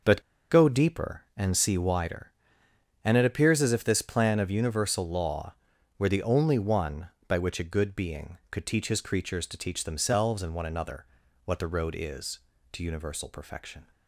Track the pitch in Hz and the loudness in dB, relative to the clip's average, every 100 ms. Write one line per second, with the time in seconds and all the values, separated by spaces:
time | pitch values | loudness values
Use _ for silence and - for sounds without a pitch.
0 | - 104 _ _ _ 165 156 127 160 - | 4 2 _ _ _ 6 6 6 2 0
1 | - - _ - 98 90 - 92 92 90 | -8 -8 _ -4 0 0 0 0 0 0
2 | 85 - - _ _ _ _ _ _ _ | -2 -8 -16 _ _ _ _ _ _ _
3 | 110 120 123 - 151 156 135 117 - 107 | 2 4 4 4 4 6 2 2 2 0
4 | - 123 110 107 95 101 120 110 104 - | 0 2 2 2 0 0 0 -2 -2 -2
5 | 85 90 82 73 - _ _ _ _ _ | -2 -2 -2 -4 -10 _ _ _ _ _
6 | 98 98 113 131 156 131 101 107 78 73 | 0 2 2 2 4 2 2 0 0 -6
7 | 87 _ _ 90 90 - 85 101 101 98 | -12 _ _ 0 0 -4 -2 0 0 -2
8 | 90 76 73 87 _ 101 - 110 - 110 | -6 -6 -12 -16 _ -8 -2 -2 0 -4
9 | - 95 - 90 - - 92 85 - 78 | -2 -4 -2 -6 -6 -8 -8 -6 -8 -4
10 | - 104 113 104 87 82 82 82 - - | 0 2 2 -2 -4 -6 -6 -6 -6 -10
11 | - _ _ _ - 90 82 87 82 80 | -16 _ _ _ -6 -4 -2 -2 -2 -4
12 | 80 67 - - _ _ _ - 85 80 | -8 -8 -12 -14 _ _ _ -8 -6 -6
13 | 76 73 - - - 71 - 73 - _ | -8 -10 -12 -14 -14 -14 -14 -20 -20 _